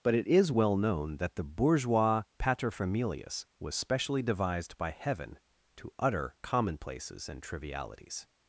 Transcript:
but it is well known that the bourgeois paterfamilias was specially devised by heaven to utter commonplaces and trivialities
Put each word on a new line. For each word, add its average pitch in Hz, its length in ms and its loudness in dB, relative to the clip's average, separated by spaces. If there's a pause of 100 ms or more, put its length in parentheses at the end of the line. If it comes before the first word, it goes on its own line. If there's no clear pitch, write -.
but 117 120 4
it 117 120 2
is 170 240 6
well 110 280 4
known 78 400 0
that 87 180 -4
the 87 80 -2
bourgeois 110 800 4 (160)
paterfamilias 107 1040 -2 (140)
was 78 160 -8
specially 135 460 -2
devised 92 560 -2
by 82 140 -4
heaven 80 480 -6 (360)
to - 240 -16
utter 90 420 -2
commonplaces 76 880 -4
and 67 140 -12
trivialities 69 880 -10 (180)